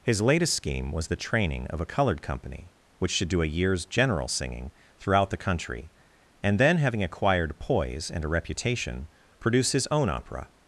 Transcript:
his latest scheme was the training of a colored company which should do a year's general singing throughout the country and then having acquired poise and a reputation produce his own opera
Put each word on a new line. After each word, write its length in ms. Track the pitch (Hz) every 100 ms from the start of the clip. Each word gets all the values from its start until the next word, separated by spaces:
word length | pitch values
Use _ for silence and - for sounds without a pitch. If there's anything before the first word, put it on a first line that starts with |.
his 180 | - 104
latest 320 | 113 160 170
scheme 380 | - - 65 67
was 160 | 80 78
the 80 |
training 520 | 85 - - 82 65 64
of 120 | 78
a 60 |
colored 360 | 82 - 135 76
company 480 | - 65 67 65 - _ _ _
which 120 | 92
should 180 | - 87
do 140 | 90
a 40 | 78
year's 400 | 80 92 92 -
general 420 | - 131 87 64
singing 420 | - 65 60 65 _ - _
throughout 320 | - 98 98
the 60 | -
country 540 | - 87 - 60 80 _ _ _ _ _
and 160 | 101 101
then 200 | 139 175
having 240 | 139 113
acquired 560 | 92 - 104 90 80 -
poise 520 | - 123 65 67 -
and 140 | 85
a 40 | 76
reputation 800 | 82 - - 117 120 - 62 76 _ _ _
produce 320 | 117 120 123
his 160 | 139 -
own 180 | 151 120
opera 400 | 62 - 64 - _